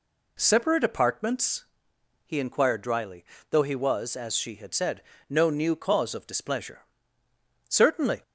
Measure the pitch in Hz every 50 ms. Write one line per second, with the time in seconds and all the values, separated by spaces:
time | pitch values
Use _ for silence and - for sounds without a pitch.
0 | _ _ _ _ _ _ _ - - - 208 240 - 320 330 320 254 - - -
1 | 127 120 - - - 220 254 247 - - - - - _ _ _ _ _ _ _
2 | _ _ _ _ _ _ 160 147 131 120 - - 139 131 117 104 98 123 117 117
3 | 110 98 92 87 _ _ - - - _ - 156 143 143 139 123 131 139 120 101
4 | 117 120 - 131 120 113 - - - 123 107 98 110 95 - - 180 165 113 -
5 | _ - - - _ _ 139 151 165 165 147 147 156 165 160 160 - - 208 175
6 | 123 107 - 107 - - - - - - 139 120 - - - - _ _ _ _
7 | _ _ _ _ _ _ _ _ _ _ _ _ _ _ - - 214 311 311 -
8 | 302 214 127 98 _ _